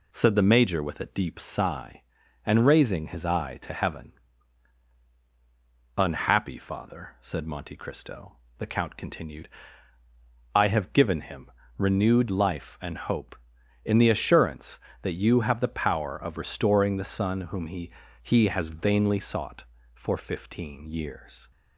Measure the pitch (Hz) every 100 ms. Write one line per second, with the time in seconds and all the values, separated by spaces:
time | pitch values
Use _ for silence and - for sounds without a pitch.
0 | _ - - 101 98 117 110 85 73 -
1 | - - 90 - - - 95 69 57 -
2 | _ _ _ _ - 110 120 160 123 85
3 | 78 85 85 85 67 62 - - 95 73
4 | - _ _ _ _ _ _ _ _ _
5 | _ _ _ _ _ _ _ _ _ -
6 | 95 78 - 104 - - - - - 87
7 | - _ - 85 78 73 71 - - -
8 | - - - _ _ _ - - 85 -
9 | 90 - 80 76 - - - - _ _
10 | _ _ _ _ _ 104 104 110 95 -
11 | 117 82 - 69 - _ _ - 98 98
12 | 107 120 117 95 98 78 - - 87 82
13 | - 85 - - _ _ _ _ - 113
14 | 117 107 - 170 95 - - - - -
15 | 98 87 104 123 113 117 120 - 104 80
16 | 73 69 85 80 - - 107 101 101 98
17 | 95 - 98 95 87 95 80 87 87 -
18 | - - - 120 104 92 80 78 104 104
19 | 104 101 - 90 71 - - _ _ -
20 | - 92 - 87 - - 78 69 78 80
21 | 76 65 - - - _ _